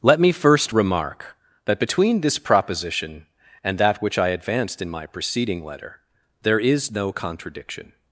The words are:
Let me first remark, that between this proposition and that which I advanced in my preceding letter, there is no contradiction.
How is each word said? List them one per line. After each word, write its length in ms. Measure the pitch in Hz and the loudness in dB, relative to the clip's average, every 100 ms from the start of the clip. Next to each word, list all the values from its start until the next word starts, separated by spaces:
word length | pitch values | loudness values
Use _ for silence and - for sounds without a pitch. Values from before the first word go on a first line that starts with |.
Let 160 | 120 151 | 6 6
me 120 | 180 | 4
first 420 | 170 143 147 - | 4 4 4 4
remark, 640 | 113 98 90 71 - - - _ _ | 2 2 0 -2 -10 -20 -20 _ _
that 160 | - 104 | -4 -2
between 400 | 117 - 208 226 | 0 2 2 2
this 180 | 151 - | 0 -4
proposition 880 | - 101 - 85 85 - 80 78 _ _ _ _ | 2 2 4 -6 -6 -8 -8 -14 _ _ _ _
and 140 | - 95 | -6 2
that 220 | 104 104 | 2 2
which 160 | 104 - | -2 0
I 120 | 90 | 0
advanced 520 | 90 - 117 107 - | -2 -4 -4 -4 -6
in 80 | 87 | -8
my 180 | 82 78 | -8 -10
preceding 580 | 87 - 120 117 87 | -10 -6 -4 -4 -4
letter, 340 | 78 73 - - _ _ _ _ | -8 -14 -16 -18 _ _ _ _
there 180 | 110 110 | 0 2
is 280 | 120 143 - | 2 0 -2
no 220 | 104 98 | -4 -4
contradiction. 840 | - 87 82 - 73 - - - _ _ | -4 -8 -8 -12 -14 -14 -14 -16 _ _